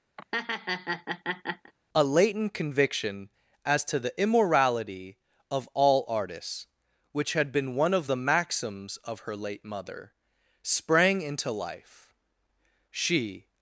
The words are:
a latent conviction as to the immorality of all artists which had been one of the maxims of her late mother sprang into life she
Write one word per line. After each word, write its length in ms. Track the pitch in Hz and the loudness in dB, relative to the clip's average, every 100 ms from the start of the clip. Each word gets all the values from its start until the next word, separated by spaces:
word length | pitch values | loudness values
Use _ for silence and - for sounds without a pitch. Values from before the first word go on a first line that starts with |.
| _ - - 233 233 220 - 180 175 170 - 170 175 180 - 180 - _ _ | _ -20 -8 -8 -6 -8 -6 -6 -4 -8 -6 -8 -6 -6 -8 -10 -14 _ _
a 120 | 160 139 | 2 4
latent 480 | 147 214 202 214 | 4 4 2 -4
conviction 760 | - 156 135 139 - 107 98 98 _ _ _ - | -2 -2 2 2 2 -6 -8 -14 _ _ _ 0
as 180 | 147 - | 0 2
to 140 | 143 | -2
the 180 | 123 - | -2 0
immorality 1000 | 208 233 196 151 131 120 101 95 92 98 _ _ _ | 4 4 6 6 4 2 -4 -8 -12 -18 _ _ _
of 180 | 139 120 | -4 -4
all 320 | 135 139 135 117 | 4 4 4 2
artists 600 | 110 92 82 - - - _ _ _ _ | -2 -2 -6 -10 -10 -12 _ _ _ _
which 220 | 147 147 | -4 -2
had 180 | 165 143 | 0 0
been 240 | 135 135 123 | 0 -2 0
one 180 | 165 | 2
of 140 | 190 | 2
the 100 | 139 | 0
maxims 840 | 127 131 160 170 - 113 98 98 - | -2 2 0 0 -6 -6 -8 -12 -12
of 240 | - 113 | -10 -10
her 140 | - | -8
late 300 | 104 104 101 | -6 -6 -8
mother 480 | 107 104 90 90 104 _ _ _ _ _ - | -8 -10 -8 -14 -16 _ _ _ _ _ -2
sprang 480 | - - 160 185 196 | -2 2 4 4 2
into 280 | 147 143 135 | -4 -4 -4
life 640 | 107 85 82 - - - _ _ _ _ _ _ _ _ | -4 -6 -8 -16 -20 -20 _ _ _ _ _ _ _ _
she 580 | - - 170 110 92 _ _ | -4 0 2 0 -8 _ _